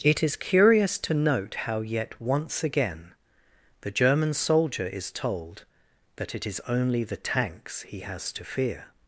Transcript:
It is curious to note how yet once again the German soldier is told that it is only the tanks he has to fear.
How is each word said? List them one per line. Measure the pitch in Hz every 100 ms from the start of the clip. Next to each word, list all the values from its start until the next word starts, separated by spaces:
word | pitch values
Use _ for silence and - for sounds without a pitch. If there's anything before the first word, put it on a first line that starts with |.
It | 151 151
is | 156
curious | - - 185 208 220 202 -
to | -
note | 151 151 123 101 - -
how | 110
yet | 110 113 113 -
once | 117 143 156 -
again | 156 143 110 80 85 _ _ _ _ _ _ _
the | 104
German | - 127 143 156
soldier | 147 - 160 160 - 92
is | 101 -
told | - 123 92 82 92 - _ _ _ _
that | - -
it | 107 107
is | 95 -
only | 123 127 120
the | 113 -
tanks | - 131 104 82 - -
he | - 98
has | 95 92 -
to | -
fear. | - - 127 71 - _